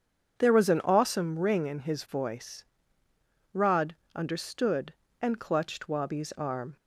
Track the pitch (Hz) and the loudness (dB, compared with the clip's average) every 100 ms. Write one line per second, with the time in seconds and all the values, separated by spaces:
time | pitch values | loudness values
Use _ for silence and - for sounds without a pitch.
0 | _ _ _ _ 247 226 190 160 - 196 | _ _ _ _ 6 6 6 2 4 4
1 | 240 - 165 160 190 196 147 143 139 151 | 4 0 -2 -2 0 0 -2 -6 -4 -6
2 | - 139 127 120 - - _ _ _ _ | -4 -4 -4 -6 -14 -18 _ _ _ _
3 | _ _ _ _ _ 185 202 175 156 - | _ _ _ _ _ 0 2 2 0 -6
4 | _ - 160 165 - - 240 147 151 _ | _ -6 -4 -4 -8 -2 0 0 -4 _
5 | _ _ 240 226 - 156 151 - - 147 | _ _ -4 -4 0 0 0 -8 -6 -4
6 | 139 147 151 - 143 127 123 135 | -4 -6 -6 -6 -6 -4 -8 -14